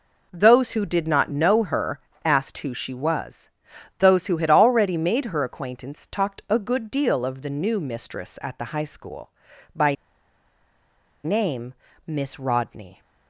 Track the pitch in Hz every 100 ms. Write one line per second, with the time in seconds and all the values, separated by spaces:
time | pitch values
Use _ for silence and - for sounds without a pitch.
0 | _ _ _ 170 208 247 247 220 202 175
1 | 160 147 - 143 165 220 196 117 85 147
2 | _ _ 165 143 - - 143 120 - 127
3 | 151 151 73 - - _ _ - - _
4 | 190 185 - 165 160 156 233 240 196 170
5 | 165 240 254 165 131 - 131 127 131 147
6 | - - 202 - - 220 202 254 220 269
7 | 277 139 127 131 139 143 190 220 143 117
8 | - - 90 - 135 - 120 151 151 -
9 | 90 69 - _ _ - - 156 147 139
10 | _ _ _ _ _ _ _ _ _ _
11 | _ _ 151 214 202 127 120 - _ _
12 | - 151 139 - 131 120 117 - 95 95
13 | _ _